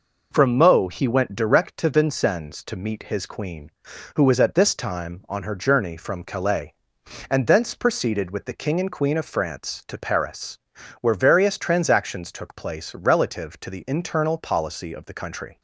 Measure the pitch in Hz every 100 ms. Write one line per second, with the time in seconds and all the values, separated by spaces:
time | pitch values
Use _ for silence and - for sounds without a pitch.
0 | _ _ _ - 131 120 175 131 92 -
1 | 127 127 123 101 110 143 180 - 160 151
2 | 156 - 110 90 73 - - 95 104 107
3 | - 104 - - 98 80 73 _ - -
4 | - - 135 131 120 - 202 - 110 90
5 | 85 90 - 98 92 98 135 139 92 80
6 | - 90 85 98 95 92 76 _ _ _
7 | - - - 135 120 196 240 - 240 -
8 | 120 101 90 95 - 117 151 170 190 -
9 | 143 160 - 110 87 71 - - - -
10 | - 95 71 - - - _ - - -
11 | 117 101 131 175 202 - - 175 156 110
12 | - 95 87 - - - 95 80 - -
13 | 95 170 135 - 78 - - 95 - 147
14 | 175 160 156 160 - 87 80 - 85 76
15 | - - 87 - 57 _